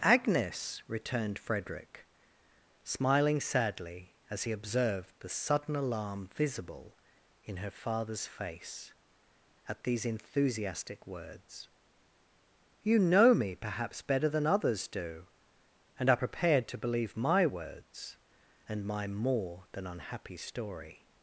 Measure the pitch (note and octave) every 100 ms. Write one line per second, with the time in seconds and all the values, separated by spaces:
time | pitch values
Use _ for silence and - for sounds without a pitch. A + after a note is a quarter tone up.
0 | E3 B3+ B3+ D#3+ F2+ - - - - A2+
1 | - B2 G#2+ G2 - G#2 F#2+ D#2 - -
2 | - _ _ _ _ _ _ _ - -
3 | C3 C#3 D3 D3+ - B2+ A2+ - E2+ F2+
4 | F#2 _ _ G#2+ A#2 G#2+ G#2+ A#2 A#2+ G2
5 | F2+ _ - - - D3 - D3 C3+ A2
6 | G#2 G2+ F#2+ - D3 A#2+ F2 D2 E2+ _
7 | _ _ _ _ - F#2 G2+ - A#2+ A2+
8 | A2 A2 - - F#2+ E2 - - - _
9 | _ _ _ _ _ _ - - - A#2+
10 | A2+ A2 - C#3+ C#3+ A2 G2+ F2 - G#2
11 | - F2+ E2 G2 _ - - _ _ _
12 | _ _ _ _ _ _ _ _ G#3+ A3+
13 | F3+ F#3 A#3+ G3 G2+ F2+ G#2+ G2+ A#2 -
14 | - C3+ D3+ D3+ D3 G3+ C#3 G#2 - G2+
15 | E2+ E2 F2 _ _ _ _ _ _ -
16 | B2+ B2 B2+ - F3 C#3+ B2 A2 A#2+ A#2+
17 | A2 A2+ B2+ F#3+ E3 F2+ D2+ D2 - -
18 | - - _ _ _ _ - G#2+ G2+ G#2
19 | G2+ G2+ B2 B2 F2+ F2 - - F#2 F2
20 | - A#2+ - F2+ - - G#2 F2 D#2+ -
21 | _ _